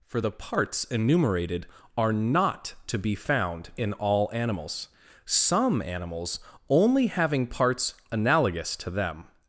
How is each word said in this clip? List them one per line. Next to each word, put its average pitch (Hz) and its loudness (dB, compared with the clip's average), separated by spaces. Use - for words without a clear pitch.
For 120 -2
the 107 0
parts - -2
enumerated 110 2
are 110 2
not 127 0
to 117 -4
be 104 -2
found 90 -2
in 104 -2
all 104 2
animals, 110 -4
some 202 2
animals 85 -6
only 233 4
having 147 0
parts - 0
analogous 110 2
to - -8
them. 87 -4